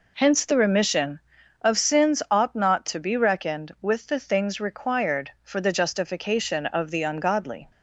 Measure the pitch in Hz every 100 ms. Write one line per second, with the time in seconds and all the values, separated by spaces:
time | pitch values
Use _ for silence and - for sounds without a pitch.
0 | _ - 277 285 - 277 208 196 208 160
1 | 143 147 _ _ _ _ 220 220 - 294
2 | 302 294 - 208 240 226 196 185 - 165
3 | 170 240 226 190 165 151 156 - 196 226
4 | - 277 - 196 202 190 208 - - 254
5 | 190 139 139 _ - 196 190 180 175 -
6 | 175 180 - 220 - 156 147 170 156 165
7 | 156 156 180 208 156 98 - _